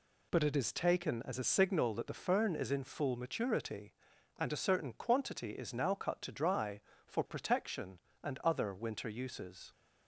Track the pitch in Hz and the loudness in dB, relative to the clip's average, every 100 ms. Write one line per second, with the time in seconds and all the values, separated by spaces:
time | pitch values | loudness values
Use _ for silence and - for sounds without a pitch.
0 | _ _ _ 170 147 139 117 - 175 180 | _ _ _ 2 4 2 0 2 4 4
1 | 160 120 127 127 117 - 190 180 123 107 | 2 0 -2 -2 0 4 4 4 2 0
2 | - 131 - 190 220 160 120 139 131 - | -4 -4 2 2 4 0 0 0 -2 0
3 | 143 120 123 - 247 190 - 101 104 _ | 0 0 -4 -4 0 0 -2 -8 -10 _
4 | _ _ _ - 143 147 - 185 139 - | _ _ _ -6 -4 -2 0 0 0 -6
5 | - 262 - - 107 110 120 120 156 202 | 2 2 2 -6 -6 -6 -4 -2 0 0
6 | - - - 113 160 185 107 104 _ - | -2 -4 -8 0 2 2 0 -4 _ -20
7 | _ - - - - 247 - - 95 92 | _ -2 -2 -4 0 0 0 -8 -8 -10
8 | _ _ 156 131 165 139 107 95 113 110 | _ _ -6 0 2 2 0 0 -4 -4
9 | 113 107 127 - 92 92 - _ _ _ | -6 -4 -6 -6 -10 -12 -18 _ _ _